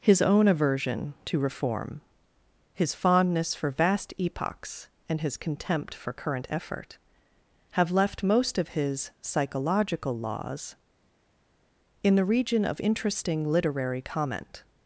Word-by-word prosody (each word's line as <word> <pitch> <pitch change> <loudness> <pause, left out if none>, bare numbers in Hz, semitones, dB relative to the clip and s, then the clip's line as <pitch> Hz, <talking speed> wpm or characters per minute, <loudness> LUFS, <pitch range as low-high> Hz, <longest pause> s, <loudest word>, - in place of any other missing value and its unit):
His 195 -4 +7
own 205 +3 +6
aversion 140 - +1
to - - 0
reform, 135 -5 -3 0.7
his 170 -5 0
fondness 180 -3 +4
for 145 - -2
vast 170 +8 +1
epochs 180 -2 -5 0.2
and 160 -1 -2
his 145 -9 -2
contempt 155 - -3
for 120 - -7
current 130 -1 -5
effort 155 +3 -7 0.8
have 180 -1 +3
left 195 +2 +2
most 240 +6 +3
of 175 -3 0
his 140 -3 -2
"psychological 150 - -1
laws" 110 -2 -6 1.3
in 200 -1 +6
the 195 -1 +4
region 230 -1 +2
of - - -3
interesting 200 -7 0
literary 140 -6 0
comment. 135 - -5
165 Hz, 120 wpm, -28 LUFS, 140-190 Hz, 1.3 s, His